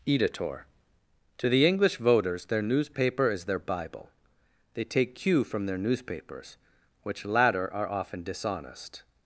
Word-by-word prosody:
EDITOR: 140 -1 0 0.7
To - - 0
the 130 +3 +6
English 190 +3 +5
voters 105 -7 +3
their 110 +2 -1
newspaper 135 +1 +1
is 95 -4 -4
their - - -2
Bible. - - -7 0.6
They 115 - -4
take 125 +2 0
cue 180 +8 +2
from 100 -2 -5
their 95 -1 -3
newspapers, 125 +6 -5 0.5
which - - -7
latter 105 -3 +3
are 105 +1 -3
often 95 -3 -6
dishonest. - - -7
120 Hz, 135 wpm, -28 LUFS, 100-130 Hz, 0.7 s, the